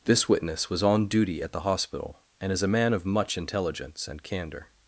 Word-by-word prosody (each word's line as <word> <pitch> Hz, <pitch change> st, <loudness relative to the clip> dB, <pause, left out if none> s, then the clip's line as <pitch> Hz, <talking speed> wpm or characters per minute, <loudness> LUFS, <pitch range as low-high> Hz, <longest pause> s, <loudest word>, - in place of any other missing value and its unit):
This -, -, +6 dB
witness 80 Hz, -1 st, +1 dB
was 90 Hz, -, -2 dB
on 105 Hz, +1 st, +5 dB
duty 100 Hz, -5 st, +1 dB
at -, -, -7 dB
the -, -, -5 dB
hospital 95 Hz, -2 st, -3 dB, 0.2 s
and 95 Hz, 0 st, -2 dB
is 95 Hz, +1 st, 0 dB
a 100 Hz, -, +2 dB
man 115 Hz, +2 st, +4 dB
of 95 Hz, -5 st, -1 dB
much 100 Hz, 0 st, 0 dB
intelligence 85 Hz, -3 st, -4 dB
and 75 Hz, +2 st, -12 dB
candor. 85 Hz, -4 st, -8 dB
95 Hz, 210 wpm, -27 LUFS, 85-105 Hz, 0.2 s, This